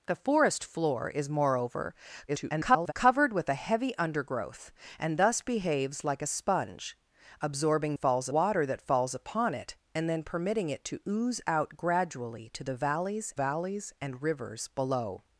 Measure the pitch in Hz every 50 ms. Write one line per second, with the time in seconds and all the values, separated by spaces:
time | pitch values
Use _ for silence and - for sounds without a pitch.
0 | _ - 175 - _ 254 285 311 285 202 - - - - - 170 165 151 131 113
1 | - - - 143 143 139 151 151 143 139 131 123 123 120 - - - - - _
2 | - - - - - - 143 - - - 151 156 160 - 254 254 170 - - -
3 | - 254 240 269 294 269 214 180 - - 135 139 - - 226 226 262 262 - -
4 | 170 160 151 151 131 - 135 117 95 65 - - - - - - - - - -
5 | 151 160 156 151 185 220 240 - - - 247 220 185 175 151 139 135 135 147 -
6 | - 151 139 - 151 147 - - _ - 190 165 120 95 90 - - - - _
7 | _ _ _ _ - - - _ - 147 143 135 156 151 151 156 147 151 147 -
8 | - 139 123 127 131 131 135 156 170 202 214 180 147 131 127 - _ - 143 127
9 | 127 127 131 127 _ - - 214 240 220 143 113 - - - _ _ _ _ 160
10 | 165 165 165 160 156 - - 170 170 196 220 220 185 151 135 - _ - - -
11 | _ - 202 220 233 247 233 - - - 165 156 143 - - - 165 170 170 180
12 | 185 165 - 123 120 117 117 110 113 113 - - - 131 131 123 151 143 147 160
13 | 180 196 208 220 220 - - - 135 135 143 165 175 190 196 208 - - - _
14 | 139 139 127 123 143 156 160 139 120 101 107 117 - - _ - 131 131 135 127
15 | 117 101 92 - _ _ _